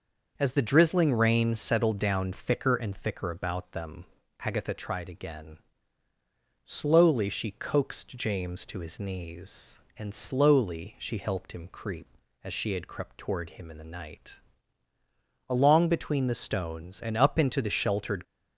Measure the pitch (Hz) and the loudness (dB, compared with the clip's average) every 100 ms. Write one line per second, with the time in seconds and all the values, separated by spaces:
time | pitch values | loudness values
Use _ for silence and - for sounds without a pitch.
0 | _ _ _ _ 143 - 110 143 170 180 | _ _ _ _ 0 2 4 6 6 4
1 | 156 117 113 117 117 113 - 113 110 101 | 4 4 4 4 2 2 2 2 2 2
2 | 104 98 95 - - 120 131 123 113 95 | 0 0 -2 -4 -2 0 2 0 -2 -4
3 | 110 - 90 85 90 90 - 87 80 78 | -6 -4 -6 -4 -4 -4 -6 -8 -8 -10
4 | - _ _ _ - 104 104 98 - 92 | -16 _ _ _ -4 -4 -4 -8 -6 -6
5 | 87 87 87 78 78 78 _ _ _ _ | -6 -10 -10 -10 -14 -18 _ _ _ _
6 | _ _ _ _ _ _ - - 147 160 | _ _ _ _ _ _ -6 -4 6 8
7 | 175 127 101 - 107 - - 147 135 - | 8 4 0 -2 -6 -8 0 0 0 -6
8 | - 123 110 98 90 90 - 95 82 - | -8 -4 -2 -2 -4 -6 -6 -6 -8 -6
9 | 98 92 85 85 95 - - - _ - | -6 -6 -8 -12 -10 -6 -6 -8 _ -10
10 | 104 - - 131 147 143 98 82 85 - | -4 0 0 4 6 6 4 -6 -10 -12
11 | - 104 - 95 - 87 85 - 107 85 | -6 -4 -2 -4 -6 -12 -12 -10 -8 -8
12 | - _ _ _ 98 - 113 92 85 - | -12 _ _ _ -8 -4 -2 -2 -6 -10
13 | 95 - - 92 85 - 85 80 80 87 | -10 -8 -4 -4 -4 -12 -14 -12 -12 -10
14 | 78 80 - - _ _ _ _ _ _ | -12 -14 -16 -18 _ _ _ _ _ _
15 | _ _ _ _ _ 123 139 156 170 165 | _ _ _ _ _ 4 6 6 6 0
16 | - 143 127 117 - 98 85 82 85 - | 0 0 0 0 0 -2 -2 -8 -10 -8
17 | 117 110 139 - 139 - 107 - 113 101 | -4 2 4 4 0 0 -2 -2 0 -2
18 | - 95 - _ _ | -2 -6 -6 _ _